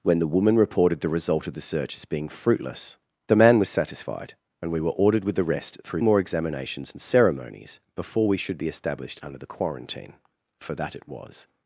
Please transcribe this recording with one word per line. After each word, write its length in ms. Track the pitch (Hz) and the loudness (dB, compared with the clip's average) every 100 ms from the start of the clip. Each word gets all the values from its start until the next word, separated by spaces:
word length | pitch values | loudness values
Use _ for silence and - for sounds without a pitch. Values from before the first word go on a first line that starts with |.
When 140 | 95 85 | 2 2
the 160 | 80 | 2
woman 220 | 87 104 | 2 4
reported 460 | 113 101 - 90 80 | 4 2 4 2 2
the 140 | 85 | -2
result 300 | 82 - 78 | -2 0 -2
of 80 | 80 | -2
the 80 | 71 | -8
search 340 | - 80 67 | -6 -4 -6
as 100 | - | -10
being 220 | - 78 76 | -8 -6 -6
fruitless, 720 | - 120 117 64 - - - _ _ - | -4 0 0 -2 -8 -10 -12 _ _ 2
the 80 | |
man 240 | 107 113 120 | 8 10 8
was 100 | 98 | 4
satisfied, 640 | - 76 - - - - - _ _ | 0 -2 -6 -8 -10 -12 -18 _ _
and 120 | 85 | -4
we 100 | 80 | -2
were 160 | 80 - | -2 2
ordered 260 | 101 107 | 2 4
with 120 | 95 | 0
the 80 | 95 | -2
rest 360 | 82 73 - - | 0 -2 -4 -12
through 180 | - 85 | -8 0
more 180 | 110 101 | 4 4
examinations 720 | 90 82 82 71 65 - 69 | 2 -2 -2 -6 -8 -8 -10
and 100 | - | -8
ceremonies 800 | - 127 107 67 62 50 - - _ | 2 4 4 2 -10 -16 -20 -20 _
before 320 | - - 113 110 | -12 -6 0 2
we 120 | 98 | 2
should 180 | - 85 | -2 -4
be 120 | 80 | -6
established 540 | - 78 71 67 - | -6 -6 -6 -10 -12
under 140 | 71 65 | -14 -14
the 160 | 67 | -16
quarantine, 640 | - 87 67 58 - 50 - _ _ _ _ | -6 -4 -4 -8 -10 -10 -20 _ _ _ _
for 120 | - | -10
that 220 | 73 76 | -8 -8
it 120 | - - | -8 -14
was. 400 | 64 50 - - _ | -14 -14 -20 -20 _